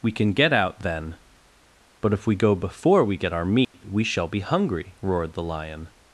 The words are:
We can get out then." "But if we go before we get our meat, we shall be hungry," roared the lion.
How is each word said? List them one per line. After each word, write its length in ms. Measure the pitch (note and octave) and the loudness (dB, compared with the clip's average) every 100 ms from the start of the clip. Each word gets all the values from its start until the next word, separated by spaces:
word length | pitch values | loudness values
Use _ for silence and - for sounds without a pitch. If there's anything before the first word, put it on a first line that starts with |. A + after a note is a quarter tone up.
We 100 | A#2 | -2
can 220 | - G#2+ | 0 0
get 180 | G2 D#3 | 4 4
out 280 | B2 F#2 - | 4 0 -2
then." 380 | F#2 D#2+ D#2+ E2 _ _ _ _ _ _ _ _ | -4 -4 -6 -12 _ _ _ _ _ _ _ _
"But 100 | G#2+ | -2
if 140 | G2+ | 0
we 100 | - | 0
go 200 | G2 A2 | 2 4
before 500 | G2 G2 - D#3+ G3 | 4 0 -2 4 4
we 120 | A2+ F#2 | 4 0
get 160 | F#2 | -2
our 120 | E2+ | -2
meat, 380 | F2 A#2 B2+ - | 2 2 2 -4
we 180 | - G2+ | -4 -2
shall 240 | A2 - E2 | 0 -2 -2
be 120 | G#2 | -4
hungry," 560 | F#2 E3+ G3+ E2+ E2+ - | -2 -2 0 -4 -8 -6
roared 320 | F#2+ F2+ E2 | -2 0 -2
the 80 | E2+ | -6
lion. 480 | E2+ D#2+ D#2 D#2 E2 _ _ | -6 -6 -8 -12 -14 _ _